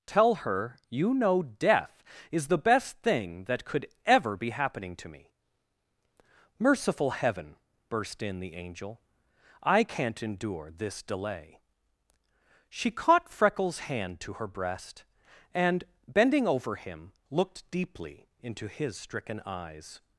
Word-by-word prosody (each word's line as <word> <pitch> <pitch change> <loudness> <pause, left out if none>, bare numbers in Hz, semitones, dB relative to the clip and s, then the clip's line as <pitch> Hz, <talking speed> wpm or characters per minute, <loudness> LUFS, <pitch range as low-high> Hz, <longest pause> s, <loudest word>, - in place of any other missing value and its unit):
Tell 220 +4 +6
her 115 - -4
you 160 - +1
know 195 -8 +4
death 110 -9 +2 0.3
is 160 -3 -1
the 180 - +4
best 245 - +4
thing 95 - 0
that 125 +3 -2
could - - -3 0.2
ever 105 - +6
be 115 +3 -4
happening 115 -9 -4
to 95 - -13
me!" 75 -4 -20 1.3
"Merciful 200 - +3
Heaven!" 90 -12 -2 0.3
burst - - -5
in 100 -3 -5
the 90 -3 -10
Angel. 90 +5 -11 0.6
"I 210 +3 +6
can't 120 - -3
endure 95 -7 -6
this 100 +4 -7
delay!" 95 -5 -7 1.1
She 240 - -2
caught 340 - +5
Freckles' 195 - +1
hand 95 - -5
to 100 - -9
her 110 +1 -7
breast, 95 -2 -7 0.5
and 180 0 +2 0.2
bending 260 +6 +5
over 120 -5 0
him, 90 -1 -14 0.2
looked 180 +4 -2
deeply 175 - -7 0.2
into - - -9
his - - -5
stricken 110 -1 -8
eyes. 85 -5 -11
115 Hz, 130 wpm, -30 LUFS, -, 1.3 s, Tell